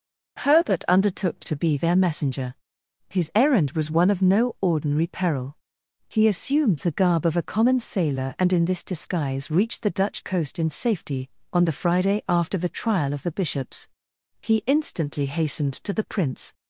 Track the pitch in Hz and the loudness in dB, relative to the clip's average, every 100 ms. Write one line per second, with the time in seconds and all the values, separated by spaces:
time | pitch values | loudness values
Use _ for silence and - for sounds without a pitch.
0 | _ _ _ - 277 311 339 190 - 185 | _ _ _ -6 2 4 4 -2 2 2
1 | 196 - 185 - - 147 170 143 165 180 | 2 0 -4 -4 -6 -2 0 2 2 4
2 | 185 - 139 131 127 - _ _ _ _ | 2 0 -2 -2 -6 -8 _ _ _ _
3 | _ 190 160 214 285 247 143 160 151 156 | _ -4 0 2 4 4 2 -2 0 2
4 | 185 185 185 202 247 - 185 156 151 147 | 2 4 4 4 0 0 0 0 0 -2
5 | 170 - 185 139 127 - _ _ _ _ | -2 -2 -2 -2 -6 -12 _ _ _ _
6 | _ 220 214 202 - 285 277 156 175 - | _ 2 2 2 0 2 2 0 -2 0
7 | 185 170 165 165 - 208 233 254 - 202 | 0 2 0 -2 -2 0 2 2 0 0
8 | 160 135 131 - 185 175 170 185 - 170 | 0 0 -4 0 2 2 2 -2 -4 -6
9 | - 170 139 135 - 156 226 - 208 180 | -2 -2 -2 -4 0 0 0 -2 -4 -2
10 | 196 - - 185 151 - 160 - 240 202 | -2 -4 -4 -2 -2 -2 -2 0 -2 -2
11 | - 135 131 - - 175 175 147 175 180 | -4 -6 -6 -14 -4 0 0 0 0 0
12 | 190 208 - 175 170 175 175 - 226 196 | 0 -2 0 0 0 -2 -4 -4 -2 0
13 | 139 143 175 180 175 139 131 - - _ | 0 -2 -4 -2 -2 -4 -6 -8 -10 _
14 | _ _ _ _ - 220 - 294 - - | _ _ _ _ 0 0 2 0 0 -4
15 | 143 - 139 156 156 - 143 - - 190 | -4 -2 -4 -2 -2 0 -2 -2 -4 -4
16 | - - 143 117 - _ | -2 -2 -2 -2 -8 _